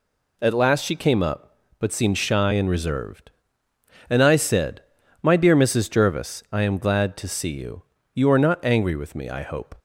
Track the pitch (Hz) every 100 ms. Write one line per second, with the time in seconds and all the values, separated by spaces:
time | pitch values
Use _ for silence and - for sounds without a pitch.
0 | _ _ _ _ 117 117 127 143 - 165
1 | 156 117 82 67 _ _ _ _ 110 -
2 | 107 95 - 107 101 104 95 87 80 69
3 | 53 - _ _ _ _ _ _ _ _
4 | - 120 139 156 - 101 71 - _ _
5 | _ _ 156 175 175 151 131 123 104 113
6 | 104 73 - - _ 104 101 95 101 101
7 | 101 - 98 - 87 71 62 52 _ _
8 | _ - 139 131 151 175 123 120 95 76
9 | 73 76 64 64 76 73 - -